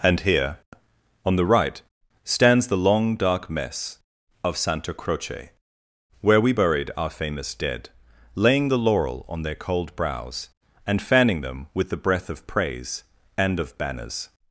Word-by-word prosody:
And 90 -2 +5
here, - - +2 0.7
on 95 - +3
the 90 -1 +3
right, - - +3 0.4
stands 120 0 +6
the 100 - +1
long 105 +4 +3
dark 90 -4 0
mess 80 -2 -5 0.4
of - - -1
Santa - - -2
Croce, - - -6 0.7
where 110 0 +7
we 125 +3 +4
buried 80 - +2
our - - -3
famous 75 -3 -5
dead, - - -5 0.5
laying 135 +7 +5
the 130 -2 +3
laurel 115 -2 +1
on 85 -1 -7
their 75 -1 -5
cold 90 -3 -4
brows 60 -1 -5 0.4
and 100 -1 0
fanning 120 - +5
them 65 +2 -9
with 95 - -1
the - - -4
breath 95 -1 0
of - - -10
praise 60 0 -3 0.3
and 95 -2 +2
of 85 - -5
banners. 70 -4 -6
90 Hz, 155 wpm, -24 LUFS, 75-110 Hz, 0.7 s, where